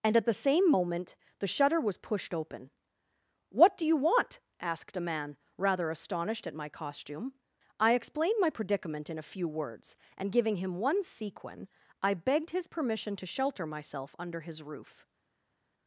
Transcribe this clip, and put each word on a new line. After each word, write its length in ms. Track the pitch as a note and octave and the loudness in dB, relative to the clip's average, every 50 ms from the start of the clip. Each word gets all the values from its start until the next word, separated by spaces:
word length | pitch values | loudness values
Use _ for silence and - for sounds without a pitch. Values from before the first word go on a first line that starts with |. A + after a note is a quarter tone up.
| - | 4
And 140 | G#3+ G#3+ | 6 4
at 80 | A#3 G#3+ | 4 4
the 80 | A#3 G3+ | 4 -2
same 380 | - - C#4 C#4 F4 G4+ F4 | 2 2 4 4 6 6 6
moment 460 | C4+ F#3+ F3+ F3 E3+ F3 F3+ - - _ _ _ _ _ | 6 4 4 0 -2 -4 -4 -8 -14 _ _ _ _ _
the 80 | - | -4
shutter 340 | F#3 - - C#4 C#4 D#4+ E4+ | -4 2 4 4 4 4 2
was 160 | B3+ G#3+ F#3 | 0 0 -2
pushed 360 | - - - - - - - - | -4 -4 -4 -4 -4 -2 -4 -4
open. 380 | E3 D#3 _ C#3 G#2 B2 C#3 _ _ _ _ _ _ _ _ _ _ _ _ _ _ _ _ | -4 -4 _ -10 -12 -12 -16 _ _ _ _ _ _ _ _ _ _ _ _ _ _ _ _
"What 280 | - G#3 D#4+ G4+ - | 6 8 8 8 8
do 80 | - E4 | 2 2
you 120 | D4+ E4 | 2 2
want?" 420 | C#4+ C4 D#4+ A4 B4+ - - - - _ _ _ _ | 4 4 4 4 4 2 0 -10 -20 _ _ _ _
asked 340 | - F3 E3 - - - - | -4 -4 -4 -4 -8 -8 -6
a 120 | F#3 F3 | -4 -2
man, 280 | F3 D#3+ D#3 D3 D3 D3 _ _ _ _ | -2 -2 -4 -4 -6 -10 _ _ _ _
rather 340 | - F#3 G3 F#3+ F3+ F3 D#3 | 0 2 2 2 2 0 -2
astonished 560 | D#3+ - - - F#3+ E3+ E3+ F#3+ A3+ - - | -4 -6 -6 -4 -4 -2 -2 -2 -4 -4 -6
at 80 | E3 C#3 | -8 -8
my 140 | D#3 D3+ D3+ | -6 -10 -10
costume. 640 | - - D#3+ D3 C#3+ - - - D3 D#3 A3 C4+ _ _ _ _ _ _ _ _ _ - | -8 -8 -8 -8 -8 -8 -10 -8 -8 -6 -6 -8 _ _ _ _ _ _ _ _ _ 2
I 140 | G#3+ A3+ A#3+ | 4 4 4
explained 420 | B3+ - - _ D4 D#4+ F4+ A#4 A4+ | 4 0 -4 _ 0 0 2 2 2
my 120 | F#4 - | 2 0
predicament 580 | - - G#3+ E3+ G#3 F#3+ - E3+ D3+ D3+ D3+ - | 0 -2 0 0 0 0 0 -4 -6 -6 -6 -6
in 100 | D#3+ D#3+ | -8 -8
a 140 | D3+ - | -8 -10
few 160 | - F#3+ F3+ D#3+ | -6 -4 -4 -2
words, 480 | D3+ D#3 D3 A#2+ A2+ - - - - _ _ _ _ | -2 -2 -4 -4 -6 -10 -14 -16 -16 _ _ _ _
and 160 | - G3 G3+ | -6 -4 2
giving 240 | F#3 A#3+ G#3+ A3+ G#3 | 2 2 2 2 -2
him 200 | F3 F#3+ F#3+ F3 | 0 -2 -4 -4
one 260 | F3 G#3 C4+ E4+ G4+ | -2 0 0 0 0
sequin 640 | F#4 - - - G#3+ G#3 - - - A2+ F2+ F2 F#3+ _ _ _ _ _ _ _ | -2 -4 -8 -8 -8 -8 -8 -10 -14 -14 -12 -12 -14 _ _ _ _ _ _ _
I 100 | - G3 | 0 0
begged 380 | G3+ E3+ - C4 C#4 D#4 D#4 - | 0 0 0 2 2 2 0 0
his 160 | - F#4 E4+ | -4 -4 -4
permission 500 | - - E4+ C#4+ A#3+ A3 A3 - G#3+ G3+ | -4 -4 -4 -2 -2 -2 -2 -4 -6 -6
to 100 | - F#3 | -6 -6
shelter 380 | E3+ - - C4 A#3+ - - E3+ | -8 -2 -2 -2 -2 -2 -4 -6
myself 500 | D#3 D3+ D3+ D3 - - C#3 C3+ D3 - - | -6 -6 -8 -8 -6 -8 -8 -8 -8 -10 -10
under 220 | F3 F3 E3 E3 | -8 -8 -8 -8
his 220 | D3 E3 D#3 D#3 | -8 -10 -12 -10
roof. 440 | D3+ D3 D3+ B2 - - - - - _ _ _ _ _ _ _ _ _ _ _ _ _ _ _ _ | -10 -10 -10 -10 -12 -16 -20 -20 -20 _ _ _ _ _ _ _ _ _ _ _ _ _ _ _ _